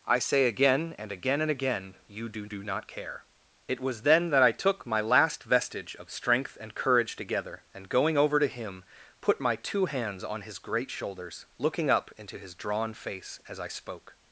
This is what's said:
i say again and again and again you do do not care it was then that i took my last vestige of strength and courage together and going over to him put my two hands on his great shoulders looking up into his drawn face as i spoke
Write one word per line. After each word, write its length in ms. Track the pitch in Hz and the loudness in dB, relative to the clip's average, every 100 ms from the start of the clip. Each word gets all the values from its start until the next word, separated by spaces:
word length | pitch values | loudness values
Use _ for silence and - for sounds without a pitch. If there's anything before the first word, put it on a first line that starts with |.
| - | 2
i 100 | 123 | 2
say 300 | - 139 127 | 4 4 2
again 480 | 107 135 135 165 - | 4 4 4 0 -6
and 140 | 104 | -8
again 300 | 95 127 143 | -4 -2 0
and 100 | 156 | 0
again 440 | 135 131 104 95 95 - | 0 -2 -2 -6 -16 -16
you 200 | 104 113 | -8 -6
do 200 | 107 | -6
do 200 | 104 101 | -6 -6
not 240 | 101 98 - | -4 -4 -6
care 380 | - 87 85 _ _ _ _ - | -12 -10 -12 _ _ _ _ -6
it 120 | 127 | -4
was 220 | 131 113 | -2 0
then 300 | 131 165 175 | 4 6 6
that 100 | 143 | 6
i 100 | 123 | 6
took 320 | 113 196 - | 4 0 0
my 160 | 120 110 | -2 0
last 440 | 110 127 160 - | 4 4 4 -2
vestige 520 | 113 123 - 101 90 - | 0 0 2 -8 -10 -14
of 120 | 90 | -12
strength 480 | - - 123 135 - | -6 0 0 0 -10
and 140 | 110 | -12
courage 420 | - 135 123 113 - | -4 2 4 2 -6
together 500 | 98 104 92 85 _ | -2 -2 -4 -14 _
and 160 | 98 95 | -16 0
going 300 | 127 156 151 | 2 4 4
over 220 | 147 147 | 4 4
to 80 | 147 | 2
him 360 | 123 107 95 - - - _ | -2 -8 -8 -16 -20 -20 _
put 180 | - - | 0 2
my 160 | 131 113 | 0 -2
two 300 | - 202 185 | -2 0 0
hands 380 | 139 110 95 | 0 -4 -4
on 180 | 92 107 | -6 -6
his 160 | 107 98 | -8 -12
great 320 | 107 113 135 | -2 -2 -2
shoulders 560 | - 107 92 90 - - - | -6 -6 -6 -10 -12 -18 -2
looking 320 | 143 - 151 | -2 0 4
up 180 | 113 - - | 4 2 -16
into 220 | 104 104 | -12 -12
his 160 | 98 87 | -14 -8
drawn 400 | 104 104 113 107 | -2 0 -2 -6
face 440 | 117 95 - - - | -8 -8 -12 -16 -12
as 120 | 95 | -10
i 80 | 87 | -8
spoke 480 | - - 90 - - _ | -8 -10 -12 -14 -20 _